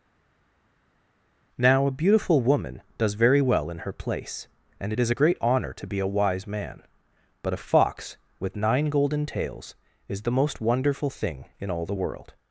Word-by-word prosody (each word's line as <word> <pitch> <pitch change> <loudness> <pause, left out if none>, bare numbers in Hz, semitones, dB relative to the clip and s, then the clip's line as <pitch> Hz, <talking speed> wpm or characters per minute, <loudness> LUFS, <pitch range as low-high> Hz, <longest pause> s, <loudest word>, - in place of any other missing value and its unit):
Now 130 +2 +6
a - - +2
beautiful 170 +2 +4
woman 135 +4 0 0.2
does 110 -2 +1
very 120 +7 +5
well 125 -8 +2
in 85 -1 -8
her - - -6
place - - -6 0.3
and 100 +2 -4
it 110 - -3
is 120 -1 +2
a 120 - 0
great 155 +5 +4
honor 125 +2 +1
to - - -11
be 100 - -4
a 95 - 0
wise 100 -1 0
man, 105 0 -7 0.6
but - - -2
a - - -3
fox - - +1 0.2
with 95 - -5
nine 115 +8 +1
golden 150 +1 +1
tails - - -6 0.3
is 100 +1 -5
the 120 - -1
most 135 +3 0
wonderful 135 +5 +1
thing 75 - -6
in 100 - -7
all 85 -2 -3
the 100 - -3
world. 95 -2 -5
120 Hz, 180 wpm, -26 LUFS, 100-140 Hz, 0.6 s, Now